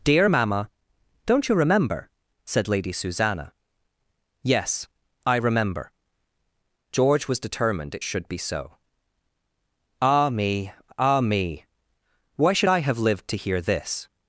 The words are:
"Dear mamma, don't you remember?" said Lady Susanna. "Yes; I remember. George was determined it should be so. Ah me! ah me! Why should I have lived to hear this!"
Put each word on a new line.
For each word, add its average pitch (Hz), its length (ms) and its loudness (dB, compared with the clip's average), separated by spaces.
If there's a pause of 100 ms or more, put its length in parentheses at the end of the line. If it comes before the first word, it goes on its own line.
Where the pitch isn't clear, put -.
"Dear 165 260 4
mamma, 107 440 0 (540)
don't 269 240 2
you 226 60 2
remember?" 151 540 2 (360)
said 104 240 -2
Lady 92 240 0
Susanna. 92 600 -4 (880)
"Yes; 123 440 -2 (400)
I 123 100 2
remember. 113 540 -2 (1000)
George 139 340 2
was 127 120 -2
determined 101 560 -4
it - 100 -10
should - 260 -6
be 90 80 -6
so. 71 400 -8 (1200)
Ah 143 280 4
me! 101 420 -2 (280)
ah 135 220 2
me! 98 440 -2 (680)
Why 165 180 4
should 196 160 2
I 185 140 2
have 135 180 0
lived 110 300 0
to 107 80 -4
hear 92 240 -2
this!" - 480 -4 (200)